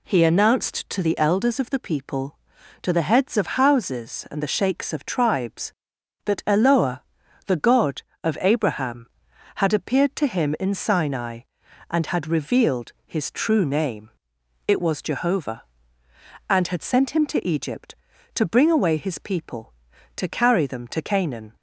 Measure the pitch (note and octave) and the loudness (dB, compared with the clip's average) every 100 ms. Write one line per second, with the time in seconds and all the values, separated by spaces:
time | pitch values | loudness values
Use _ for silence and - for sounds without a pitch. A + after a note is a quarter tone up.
0 | _ F#3+ E3 F3 G#3+ B3+ - - - - | _ 4 4 4 4 2 -2 -8 -8 -2
1 | D#3+ E3 D#3 F#3+ A#3 A3 A#3+ C4+ - D3 | -2 2 2 2 0 -2 -4 -4 -2 -6
2 | - C#3 C#3 _ _ _ - - - E3+ | -4 -6 -6 _ _ _ -20 -8 -2 0
3 | C#3+ A#3+ C4 A3 F3+ - C#4 C#4 - B2 | 2 2 2 -2 -2 2 4 4 0 -8
4 | A2+ - - D3+ C#3+ - F#3+ - - D3 | -8 -14 -10 -6 -4 -2 -2 -2 -6 -8
5 | - - A#3+ D3 A#2+ - - _ _ _ | -6 0 2 0 -4 -8 -12 _ _ _
6 | _ _ - G3+ - G3+ B3 C4+ C3+ B2+ | _ _ -4 -2 0 4 4 4 2 -4
7 | _ _ _ _ - E3+ - B3+ D3+ - | _ _ _ _ -4 0 4 4 2 -4
8 | _ _ E3 - F#3+ A3+ F3 B2+ B2+ A#2+ | _ _ -4 0 0 2 0 -2 -6 -8
9 | A#2 _ _ _ - - G3 G3+ - C4 | -18 _ _ _ -18 -2 0 0 2 2
10 | C#4 - C#4 F#3 D3 - F#3+ G3 - F#3 | 2 0 -2 0 -2 0 -2 -2 0 0
11 | D3+ C3 A#2+ A#2 _ _ _ - - E3 | 0 -2 -6 -10 _ _ _ -20 -4 -2
12 | - F3 D#3 E3 C#3+ B3 G#3 B2 A#2 _ | -2 -4 -2 -2 0 2 2 0 -6 _
13 | _ D#3+ - - - A3 D3+ C#3+ D3+ G#2+ | _ -6 -6 -6 0 2 2 0 -2 -4
14 | A2 _ _ _ _ _ - G#3 E3+ D3+ | -14 _ _ _ _ _ 0 0 0 -2
15 | - C#3 F3 F#3 - A2+ _ _ _ _ | -4 -2 -2 -2 -4 -10 _ _ _ _
16 | _ _ - - - F#3+ F3 F3+ - B3+ | _ _ -20 -20 0 0 0 -4 0 0
17 | C4+ D#4+ D4+ D4+ - D3+ - A2+ - - | 2 0 0 -2 -2 -2 -4 -8 -12 -20
18 | _ _ _ - G3+ A#3+ D#4 D#4+ F3+ D#3+ | _ _ _ -2 2 4 4 4 2 0
19 | G3 - - F#3 - A#2 A2 _ _ _ | -2 -8 -4 -6 -4 -12 -12 _ _ _
20 | _ - F3+ - A#3+ A3 C#3 B2 A#2+ D#3+ | _ -8 -6 0 2 2 0 -4 -6 -8
21 | - G3 F3 A#2 G#2+ _ | -2 -2 0 -6 -10 _